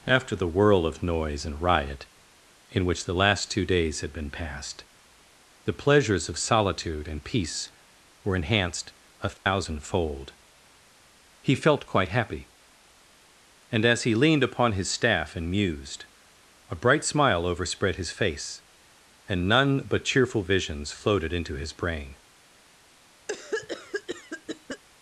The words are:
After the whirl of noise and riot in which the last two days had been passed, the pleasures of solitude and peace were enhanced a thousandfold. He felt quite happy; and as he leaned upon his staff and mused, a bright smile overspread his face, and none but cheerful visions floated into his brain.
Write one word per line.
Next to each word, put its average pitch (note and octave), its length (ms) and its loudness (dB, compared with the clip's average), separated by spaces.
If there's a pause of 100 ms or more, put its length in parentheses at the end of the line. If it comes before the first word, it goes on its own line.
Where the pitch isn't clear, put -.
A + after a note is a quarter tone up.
After B2+ 280 2
the F2+ 120 -2
whirl F#2+ 400 6
of D2+ 160 -4
noise D#2 420 -2
and D2+ 160 -6
riot D2+ 460 0 (640)
in F#2+ 160 0
which F2 200 -2
the F#2 80 -4
last G2 380 2
two F#2+ 140 0
days E2 360 0
had - 100 -8
been D2+ 200 -8
passed, C#2+ 520 -10 (840)
the G#2+ 80 -2
pleasures B2 540 4
of E2+ 120 -6
solitude F2 680 0
and D#2 160 -8
peace - 480 -4 (520)
were F#2+ 120 0
enhanced F2+ 580 -2 (280)
a G2+ 80 -4
thousandfold. D#2+ 1040 -2 (1040)
He - 140 2
felt D3 320 2
quite F#2+ 240 0
happy; F#2 400 -4 (1200)
and A2+ 140 2
as A#2 160 4
he A2+ 140 2
leaned D3 280 4
upon A#2+ 300 2
his F#2+ 160 -2
staff F#2+ 460 0
and E2+ 160 -4
mused, E2+ 540 -4 (640)
a - 60 -6
bright C3+ 280 2
smile A2+ 420 2
overspread F2+ 520 -2
his F2+ 120 -6
face, - 540 -6 (680)
and F2+ 180 0
none C3+ 400 4
but - 180 0
cheerful A#2+ 360 2
visions F2 500 -2
floated F#2 400 0
into E2 240 -4
his C#2 180 -8
brain. D2+ 440 -6 (2750)